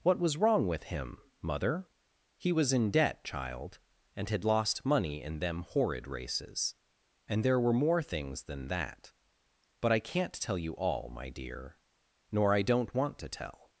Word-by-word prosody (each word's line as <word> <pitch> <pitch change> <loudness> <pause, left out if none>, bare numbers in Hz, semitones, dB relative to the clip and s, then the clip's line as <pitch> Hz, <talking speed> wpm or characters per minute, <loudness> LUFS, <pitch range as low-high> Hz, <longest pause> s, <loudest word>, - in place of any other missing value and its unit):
'What 180 +1 +5
was 165 -4 +2
wrong 215 - +5
with 85 -3 -2
him, 60 -2 -7 0.2
mother?' 180 +3 -1 0.5
'He 180 - 0
was 155 -6 +4
in 115 -5 +4
debt, - - +3
child, 65 -2 -7 0.4
and 100 +1 -5
had 105 -3 -1
lost 110 +1 +2
money 95 - +2
in 75 +1 -7
them 85 +1 -2
horrid 65 -6 -1
races; - - -2 0.5
and 110 +3 0
there 130 -1 +5
were 120 -1 +4
more 155 +8 +4
things 70 - -5
than 70 -2 -8
that, - - -5 0.7
but 115 - +2
I 110 - +6
can't 180 +12 -2
tell 100 -8 -2
you 80 -2 -4
all, 60 - -2
my - - -10
dear, 65 -1 -11 0.5
nor 105 -1 +4
I 100 -1 +4
don't 120 +2 +2
want 135 +2 0
to - - -9
tell. - - -9
105 Hz, 175 wpm, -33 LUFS, -, 0.7 s, I